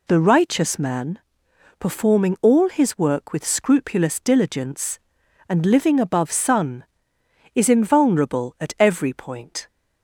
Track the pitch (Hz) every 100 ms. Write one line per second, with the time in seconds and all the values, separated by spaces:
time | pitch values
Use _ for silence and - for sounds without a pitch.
0 | - 175 165 277 349 - 160 - 139 127
1 | 131 190 _ _ _ _ _ _ 190 -
2 | 220 214 190 190 220 285 370 - 262 -
3 | 156 143 - 156 - - - 269 - 190
4 | 165 - - 262 175 139 131 143 - -
5 | _ _ _ _ - 180 175 262 330 285
6 | 202 180 160 - - 240 147 123 - _
7 | _ _ _ _ _ - 214 233 208 294
8 | 277 165 143 127 123 _ 156 - 208 175
9 | 139 - - 123 120 - - _ _ _